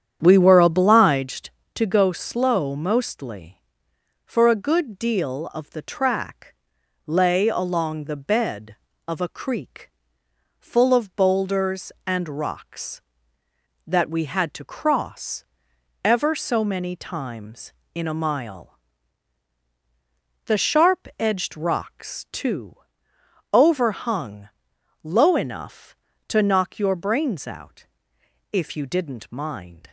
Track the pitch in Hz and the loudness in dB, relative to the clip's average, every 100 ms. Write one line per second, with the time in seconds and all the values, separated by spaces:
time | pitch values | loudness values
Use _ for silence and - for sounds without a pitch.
0 | _ _ 170 190 180 180 170 165 185 220 | _ _ 6 8 10 8 8 4 6 6
1 | 190 139 131 - - _ _ - 214 208 | 6 4 -4 -10 -16 _ _ -4 0 2
2 | 190 175 - 233 254 220 143 139 170 233 | 2 0 -8 -2 0 0 -2 -4 0 0
3 | - - 127 104 85 _ _ _ _ _ | -2 -10 -10 -10 -14 _ _ _ _ _
4 | _ _ _ 233 233 220 277 330 285 196 | _ _ _ 2 2 2 0 -2 -2 -6
5 | 233 220 143 131 165 151 147 156 - - | -2 -2 -2 -6 -8 -10 -10 -12 -12 -2
6 | 262 196 92 - - _ _ _ _ _ | -2 -2 -6 -14 -20 _ _ _ _ _
7 | - 170 180 180 214 - 180 175 160 156 | -2 2 2 2 0 0 -2 -2 -2 -4
8 | 147 147 139 220 196 104 107 - _ _ | -6 -8 -2 -2 0 -6 -12 -20 _ _
9 | - 160 175 - - 233 127 - - _ | -10 -6 -6 -6 -6 -6 -8 -20 -20 _
10 | _ _ _ _ _ _ - 240 254 247 | _ _ _ _ _ _ -2 2 4 4
11 | 202 - 185 190 190 196 190 190 - - | 0 2 2 2 0 -2 -2 -4 -12 -12
12 | - 180 165 143 139 78 - - - - | -4 -4 -4 -4 -6 -6 -12 -14 -12 -14
13 | _ _ _ _ _ _ _ _ - 180 | _ _ _ _ _ _ _ _ -2 -2
14 | 156 160 147 180 165 - - - 302 262 | 0 -2 -4 -4 -4 -6 -14 -4 0 0
15 | 95 - - - _ _ _ _ _ _ | -2 -10 -12 -12 _ _ _ _ _ _
16 | 208 240 302 311 - 226 208 185 180 180 | 0 2 0 -2 -2 -2 -2 -4 -6 -8
17 | - 170 131 117 104 113 - _ _ 165 | -8 -8 -8 -10 -12 -16 -20 _ _ -6
18 | 165 156 160 143 117 95 73 _ _ _ | -4 -2 -2 -2 -6 -12 -18 _ _ _
19 | _ _ _ _ _ _ _ _ _ _ | _ _ _ _ _ _ _ _ _ _
20 | _ _ _ _ - 208 - 302 349 370 | _ _ _ _ -2 -2 2 4 4 2
21 | - - 226 196 - 156 170 135 - _ | -8 -4 -4 -4 -8 -6 -2 -2 -4 _
22 | - - - - 262 160 101 - _ _ | -14 -14 -12 -6 -4 -4 -8 -18 _ _
23 | _ _ _ _ _ 214 320 277 233 - | _ _ _ _ _ 6 6 4 0 -2
24 | - 196 120 101 101 _ _ _ _ _ | -4 -4 -6 -12 -18 _ _ _ _ _
25 | 156 190 320 311 135 95 76 - - _ | -2 4 4 4 -2 -8 -10 -16 -20 _
26 | _ _ _ 220 202 190 185 - 202 185 | _ _ _ 0 4 2 0 -2 -2 0
27 | 196 240 311 175 - 76 73 _ _ _ | -2 0 -2 -4 -8 -12 -14 _ _ _
28 | _ _ _ _ _ 175 160 151 135 180 | _ _ _ _ _ -4 -4 -6 -4 -4
29 | 160 127 - 123 156 120 87 82 - | -4 -10 -10 -8 -8 -8 -12 -20 -20